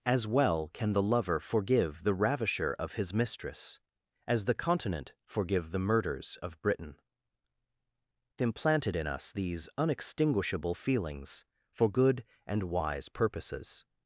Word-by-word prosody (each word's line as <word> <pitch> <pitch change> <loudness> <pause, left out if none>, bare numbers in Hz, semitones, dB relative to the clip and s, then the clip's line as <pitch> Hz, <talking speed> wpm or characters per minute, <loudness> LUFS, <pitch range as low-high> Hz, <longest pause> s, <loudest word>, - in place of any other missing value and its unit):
As 125 -2 +3
well 110 - +3
can 105 -3 -1
the 100 - +4
lover 100 -6 +2
forgive 95 - +1
the 105 - +3
ravisher 110 +4 +1
of - - -5
his 95 -2 -1
mistress, 115 +1 -2 0.5
as 115 -4 +2
the - - +2
continent 105 - -1
forgive 90 -5 -1
the 95 - -1
murders 110 +4 +1
of 80 -3 -9
Britain. 85 -8 -2 1.4
Implanted 125 - +2
in 80 -2 -1
us 75 - -3
these 85 -4 -2
unextinguishable 145 - +1
feelings 80 - -1 0.3
for 115 -3 +3
good 130 +1 +4 0.2
and 105 -2 -1
wise 80 -5 -2
purposes. - - -1
105 Hz, 130 wpm, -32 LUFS, 85-120 Hz, 1.4 s, the